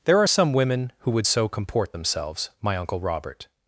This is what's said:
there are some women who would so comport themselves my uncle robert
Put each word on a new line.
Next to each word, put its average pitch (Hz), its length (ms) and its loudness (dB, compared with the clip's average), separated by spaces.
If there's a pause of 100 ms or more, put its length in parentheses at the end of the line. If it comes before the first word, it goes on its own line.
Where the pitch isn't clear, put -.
there 180 140 6
are 208 80 4
some 170 280 2
women 127 460 0
who - 120 -2
would 113 160 2
so 110 240 2
comport 107 460 -2
themselves 80 580 -6 (100)
my 101 160 0
uncle 90 240 -4
robert 80 480 -6 (200)